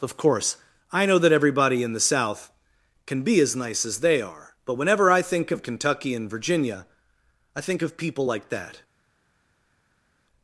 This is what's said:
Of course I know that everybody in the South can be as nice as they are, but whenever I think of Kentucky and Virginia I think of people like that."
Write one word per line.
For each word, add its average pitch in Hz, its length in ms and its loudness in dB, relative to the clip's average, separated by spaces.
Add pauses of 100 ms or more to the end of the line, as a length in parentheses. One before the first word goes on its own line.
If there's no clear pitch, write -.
Of 131 160 -8
course 127 400 0 (340)
I 190 140 2
know 190 140 4
that 165 120 6
everybody 135 520 4
in 117 100 -4
the 110 60 -4
South 113 500 0 (560)
can 135 160 -4
be 202 180 2
as 123 160 2
nice 117 300 -6
as 110 140 -6
they 151 220 2
are, 82 340 -14 (100)
but 127 100 -4
whenever 185 360 2
I 180 100 4
think 175 300 -2
of 170 120 -4
Kentucky 131 500 -4
and 113 160 -6
Virginia 113 560 -2 (720)
I 143 60 -8
think 185 200 -4
of 165 160 -6
people 139 300 -4
like 113 240 -4
that." 90 300 -10 (1600)